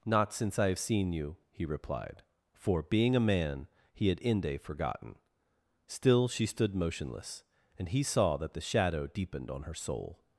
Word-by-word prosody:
"Not 105 Hz, -2 st, +3 dB
since 105 Hz, -5 st, -2 dB
I 105 Hz, -4 st, +5 dB
have 90 Hz, -, 0 dB
seen 100 Hz, -6 st, +1 dB
you," 75 Hz, 0 st, -5 dB, 0.2 s
he 85 Hz, -, -5 dB
replied; 75 Hz, -2 st, -6 dB, 0.3 s
for, 80 Hz, -, 0 dB
being 110 Hz, +9 st, +4 dB
a 125 Hz, -, +6 dB
man, 85 Hz, -, +1 dB, 0.2 s
he 105 Hz, -, +1 dB
had 90 Hz, -2 st, +2 dB
inde 95 Hz, -, 0 dB
forgotten. -, -, -6 dB, 0.7 s
Still 125 Hz, -1 st, +5 dB
she 115 Hz, -2 st, 0 dB
stood 110 Hz, -1 st, 0 dB
motionless, 85 Hz, -7 st, -4 dB, 0.3 s
and 90 Hz, -, -5 dB
he 135 Hz, +2 st, +1 dB
saw 140 Hz, -, +3 dB
that -, -, -7 dB
the -, -, -7 dB
shadow 80 Hz, -6 st, +1 dB
deepened 70 Hz, -6 st, -7 dB
on 70 Hz, +3 st, -7 dB
her 80 Hz, -, -10 dB
soul. -, -, -7 dB
95 Hz, 175 wpm, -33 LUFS, 80-110 Hz, 0.7 s, a